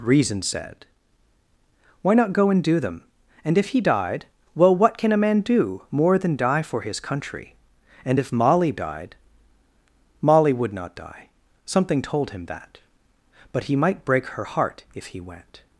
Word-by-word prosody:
Reason 120 -4 +2
said: - - -6 1.1
Why 195 +4 +3
not 230 -5 +3
go 200 +1 +3
and 190 -3 +2
do 165 +1 +2
them? 85 - -7 0.4
And 160 +4 +1
if 200 0 +2
he 260 - +1
died! 180 -7 -1 0.3
Well, 180 +3 +7
what 225 +4 +3
can 225 -1 +1
a 210 - +3
man 210 0 +2
do 200 - 0
more 170 +7 +3
than 180 -5 -2
die 130 +5 +1
for 120 -7 -6
his 105 -1 -6
country? 140 0 -9 0.5
And 130 +1 +1
if 135 -1 -2
Molly 150 +7 +3
died? - - -10 1.1
Molly 155 -1 +5
would 120 -3 -3
not 90 -4 -11
die. - - -17 0.4
Something 180 -8 0
told 140 0 -4
him 90 -4 -13
that. - - -14 0.7
But - - -4
he 140 - -2
might 165 +7 0
break 130 -2 +1
her - - -9
heart - - -4
if - - -13
he 95 - -14
went. 85 -1 -19
155 Hz, 170 wpm, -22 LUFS, 125-190 Hz, 1.1 s, Well